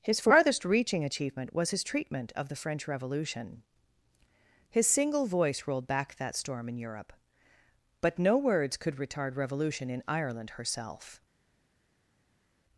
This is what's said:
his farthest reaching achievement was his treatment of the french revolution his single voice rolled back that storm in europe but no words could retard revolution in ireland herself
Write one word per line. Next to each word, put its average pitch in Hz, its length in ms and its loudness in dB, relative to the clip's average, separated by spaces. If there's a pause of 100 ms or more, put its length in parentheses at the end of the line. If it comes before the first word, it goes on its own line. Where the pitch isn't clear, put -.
his 220 160 2
farthest 294 460 6
reaching 196 380 2
achievement 135 500 -4
was 170 180 0
his - 140 -2
treatment 139 500 -6
of 139 140 -6
the 139 80 -8
french 151 320 -6
revolution 131 760 -6 (1040)
his 226 160 4
single 285 400 4
voice 175 420 2
rolled 131 200 -2
back 139 280 -2
that 131 200 -6
storm 120 340 -6
in 120 80 -6
europe 110 340 -10 (880)
but 170 180 2
no 190 200 6
words 190 400 2
could 147 180 -2
retard 135 400 -6
revolution 139 540 -2
in 123 180 -4
ireland 120 420 -4
herself - 680 -8 (1600)